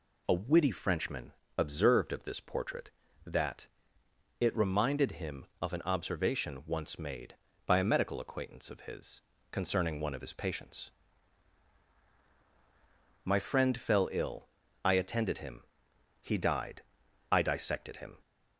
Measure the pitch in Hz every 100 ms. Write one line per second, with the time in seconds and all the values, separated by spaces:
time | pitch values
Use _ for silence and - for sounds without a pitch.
0 | _ _ - 92 113 165 147 95 - 85
1 | - 65 - - _ - 78 73 110 120
2 | 87 71 - - - - - 50 - _
3 | _ _ - 85 73 - - _ _ _
4 | _ _ _ _ 117 110 98 95 120 143
5 | 131 87 78 69 - _ 90 87 78 92
6 | - 82 92 131 80 69 78 80 76 -
7 | 76 64 62 - _ _ - 92 95 147
8 | 110 67 - - 71 64 - - - 53
9 | - - _ _ _ - 90 98 85 76
10 | 76 69 67 - 95 - - - - _
11 | _ _ _ _ _ _ _ _ _ _
12 | _ _ _ _ _ _ _ _ _ _
13 | _ _ - 101 - 135 131 120 - 104
14 | 90 90 73 57 - _ _ _ 95 95
15 | 92 117 104 80 69 58 - _ _ _
16 | _ _ - 104 87 71 55 - - _
17 | _ _ _ 92 85 69 - 76 - -
18 | 53 50 _ _ _